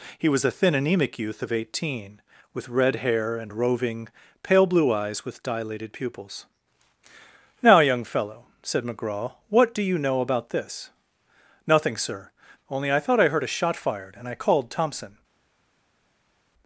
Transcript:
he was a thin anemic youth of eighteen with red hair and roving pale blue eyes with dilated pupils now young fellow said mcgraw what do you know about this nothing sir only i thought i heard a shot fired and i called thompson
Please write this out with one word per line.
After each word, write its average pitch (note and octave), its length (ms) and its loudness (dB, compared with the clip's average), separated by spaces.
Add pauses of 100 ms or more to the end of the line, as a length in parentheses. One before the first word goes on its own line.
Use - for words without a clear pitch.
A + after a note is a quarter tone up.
(180)
he D#3+ 120 2
was C#3 140 2
a B2+ 80 2
thin F3+ 240 2
anemic D3 440 0
youth A2 240 -6
of G#2+ 80 -6
eighteen A2+ 680 -6 (320)
with B2 160 -10
red B2+ 280 2
hair A2+ 400 -2
and A2 160 -10
roving A2+ 560 -2 (360)
pale F#3+ 220 6
blue E3+ 260 2
eyes G#2 340 -4
with - 180 -12
dilated A2 500 -6
pupils - 540 -10 (1160)
now G#3+ 180 10
young B2+ 240 2
fellow A2 420 -6 (160)
said C3 220 -2
mcgraw A2 500 -6 (160)
what A#3 240 4
do G#3+ 80 -4
you F#3 160 0
know C3+ 240 0
about B2 280 -2
this - 420 -6 (760)
nothing D3+ 300 2
sir G2 320 -8 (400)
only C#3 220 -4
i D3 80 2
thought B3 200 0
i E3+ 80 6
heard C#3 160 0
a B2 40 -6
shot E3+ 280 -2
fired G2 400 -6
and A#2+ 120 -14
i A#2+ 80 -8
called C#3 340 0
thompson C#3 480 -6 (1500)